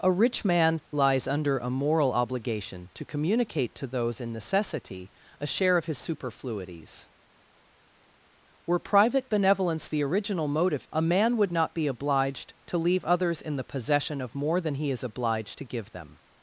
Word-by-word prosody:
A 185 - +6
rich 225 +7 +2
man 165 -4 +3
lies 135 -3 +3
under 140 -1 +1
a 125 +1 -4
moral 140 +2 +2
obligation 110 -7 -3
to - - -8
communicate 160 - 0
to 135 - -6
those 120 -2 -2
in 115 -2 -6
necessity 115 - -3 0.3
a 145 - -4
share 180 +4 +3
of 170 - -1
his 155 -6 -4
superfluities. 110 - -8 1.6
Were 175 +1 +2
private 235 +8 +4
benevolence 190 -6 +2
the 150 -1 0
original 180 +1 0
motive 150 0 0
a 160 +1 +1
man 205 +8 +3
would 205 -4 +2
not 165 -1 0
be 160 -2 0
obliged 135 0 -1
to 175 - -2
leave 175 +2 +1
others 175 -1 +1
in 150 -2 -4
the 130 - -3
possession 145 +3 -1
of 125 -3 -7
more 150 +5 0
than 160 -5 -2
he 145 +1 -2
is 130 -1 -3
obliged 115 -3 -3
to 140 - -8
give 115 -5 -7
them. 85 -6 -13
145 Hz, 170 wpm, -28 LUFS, 125-175 Hz, 1.6 s, A